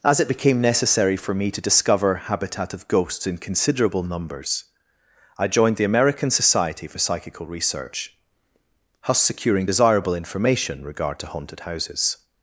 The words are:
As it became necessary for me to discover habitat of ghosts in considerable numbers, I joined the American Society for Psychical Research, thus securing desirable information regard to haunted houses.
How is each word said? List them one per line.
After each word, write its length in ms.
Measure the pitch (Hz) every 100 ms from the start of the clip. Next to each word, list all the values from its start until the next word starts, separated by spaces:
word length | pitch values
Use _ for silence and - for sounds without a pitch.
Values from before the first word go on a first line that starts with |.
As 160 | 147 143
it 80 | 156
became 320 | 127 139 123
necessary 560 | 120 117 123 - 95
for 200 | 95 -
me 160 | 98 101
to 100 | -
discover 540 | 101 - - 101 98
habitat 580 | 92 - 101 95 - 90
of 140 | 92 -
ghosts 400 | - 87 - 98
in 100 | 87
considerable 640 | - 92 - 131 110 95
numbers, 640 | 87 87 82 71 69 - - _ _ _ _ _ _ -
I 100 | 98
joined 300 | 117 113 107
the 60 |
American 480 | 101 113 139 143 139
Society 560 | - - 104 82 - 80
for 100 | 78
Psychical 480 | - 98 - -
Research, 720 | 80 85 - 73 64 - - _ _ _ _ _ _ _ _ _
thus 160 | - 127
securing 460 | - - 117 98
desirable 500 | 95 95 117 107 92
information 720 | 87 85 98 123 127 - 69
regard 340 | 69 73 76 71
to 80 | 80
haunted 340 | 78 73 -
houses. 580 | - 82 - - - - _ _